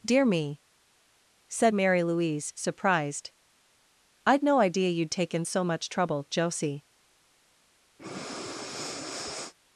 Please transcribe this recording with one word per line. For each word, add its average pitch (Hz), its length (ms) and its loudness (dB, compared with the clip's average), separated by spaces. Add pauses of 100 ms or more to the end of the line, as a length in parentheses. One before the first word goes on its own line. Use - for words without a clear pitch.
"Dear 262 220 4
me," 156 380 0 (840)
said 226 280 2
Mary 190 320 4
Louise, 170 500 0
surprised, 160 760 -2 (920)
"I'd 277 180 4
no 285 180 4
idea 185 300 2
you'd 165 200 -2
taken 170 340 -2
so 185 200 -2
much 170 260 -2
trouble, 165 400 -2
Josie." 165 560 -2 (3000)